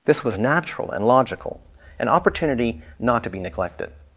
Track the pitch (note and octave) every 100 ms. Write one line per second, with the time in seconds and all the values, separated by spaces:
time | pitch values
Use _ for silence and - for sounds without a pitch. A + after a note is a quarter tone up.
0 | - D3+ C3 F#2+ A#2+ D#3+ - - - -
1 | A2 B2+ B2 - - - - - - -
2 | A#2 D#3+ G3 - D#3 B2 A#2+ A2+ - -
3 | A#2 A#2+ - F#2+ F2+ - F2 - - -
4 | -